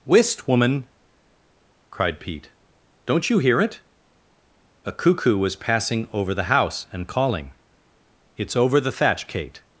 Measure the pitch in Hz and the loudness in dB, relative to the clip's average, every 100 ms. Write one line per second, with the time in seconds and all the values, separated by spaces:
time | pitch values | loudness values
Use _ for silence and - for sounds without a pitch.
0 | - 143 156 - - 123 120 139 127 _ | 6 4 4 -2 2 4 4 0 -6 _
1 | _ _ _ _ _ _ _ _ _ - | _ _ _ _ _ _ _ _ _ -4
2 | 90 78 - 76 - _ _ _ _ _ | -4 -4 -10 -12 -14 _ _ _ _ _
3 | - 156 - 226 127 120 220 - _ _ | -2 -2 2 2 4 2 0 -4 _ _
4 | _ _ _ _ _ _ _ _ - - | _ _ _ _ _ _ _ _ -12 0
5 | 165 180 127 101 95 - - 113 - 113 | 0 2 2 2 0 -4 -2 -2 0 -4
6 | 113 104 92 95 92 135 101 - - 92 | -4 -4 -4 -4 0 0 0 -4 -10 -10
7 | 87 127 135 104 69 - _ _ _ _ | -6 -2 -2 -2 -8 -18 _ _ _ _
8 | _ _ _ - 101 127 123 143 131 - | _ _ _ -10 -4 0 2 2 0 0
9 | 139 90 - 92 73 - _ _ | 0 0 -6 -8 -8 -14 _ _